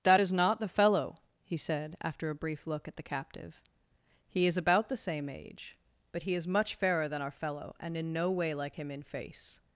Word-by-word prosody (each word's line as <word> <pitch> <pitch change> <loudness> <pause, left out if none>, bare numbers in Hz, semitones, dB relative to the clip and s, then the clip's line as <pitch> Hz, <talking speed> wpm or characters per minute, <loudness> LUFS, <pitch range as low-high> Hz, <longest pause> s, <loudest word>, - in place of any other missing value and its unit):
"That 185 +1 +10
is 195 -2 +4
not 185 +5 +4
the 215 - -1
fellow," 205 -4 +4 0.3
he 170 - -3
said, 155 +1 -2
after 160 0 -3
a - - -3
brief 155 +1 -6
look 150 -2 -4
at - - -12
the - - -9
captive. - - -7 0.7
"He 180 -1 +4
is 175 0 +3
about 180 +5 +5
the 265 - -1
same 150 -9 -2
age, 75 - -12 0.4
but 170 - -4
he 185 -2 0
is 175 -1 -3
much 210 +3 +2
fairer 175 -6 +2
than 145 -1 -3
our 140 - -3
fellow, 145 0 -6
and 165 0 -5
in 160 0 -3
no 170 +3 +1
way 170 -4 +1
like 145 +3 -5
him 150 -4 -7
in 140 +1 -8
face." - - -9
165 Hz, 220 wpm, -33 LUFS, 150-185 Hz, 0.7 s, That